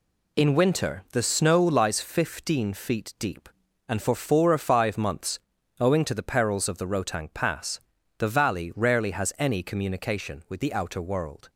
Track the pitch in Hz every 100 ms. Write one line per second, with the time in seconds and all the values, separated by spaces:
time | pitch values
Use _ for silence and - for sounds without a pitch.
0 | _ _ _ - 147 143 185 - 82 80
1 | - 123 - - 156 170 175 135 107 107
2 | - - 160 - - 147 104 98 - 113
3 | - - 101 - - _ _ _ - 110
4 | - 117 - 151 170 156 - 120 113 104
5 | 107 87 - - _ _ _ _ 127 151
6 | 151 104 - 131 110 101 95 90 92 98
7 | 92 85 78 - 117 73 - - _ _
8 | _ _ 110 127 143 92 85 101 120 120
9 | 107 92 95 - 143 98 - 104 98 92
10 | - 104 - 71 - 95 143 110 87 92
11 | 87 95 78 71 -